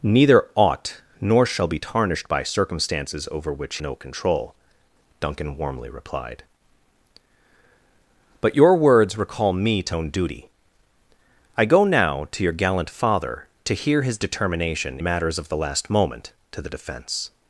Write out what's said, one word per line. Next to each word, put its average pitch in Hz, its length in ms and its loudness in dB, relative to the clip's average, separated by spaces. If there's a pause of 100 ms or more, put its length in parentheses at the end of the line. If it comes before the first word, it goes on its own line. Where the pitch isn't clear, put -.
"Neither 123 520 6
ought 90 420 0 (220)
nor 113 260 4
shall 95 220 -2
be 80 100 -4
tarnished 98 540 -2
by 71 140 -2
circumstances 80 880 -4
over 78 200 -6
which 71 300 -8
no 69 140 -8
control," 69 580 -4 (680)
Duncan 73 360 -6
warmly 67 340 -8
replied. 60 540 -12 (2000)
"But - 140 2
your 170 220 8
words 117 420 6
recall 104 340 -2
me 101 300 0
to - 140 -6
own 82 200 -4
duty. 82 400 -4 (1040)
I 113 80 4
go 175 180 6
now 85 480 2
to - 140 -4
your 85 80 2
gallant 92 360 0
father, 87 600 -2 (160)
to 113 100 -2
hear 147 280 0
his 123 160 -2
determination 85 840 -2
matters 85 360 -2
of 78 100 -10
the 76 80 -4
last 73 320 -4
moment 87 440 -2 (180)
to - 100 -12
the - 80 -10
defense. - 640 -10 (180)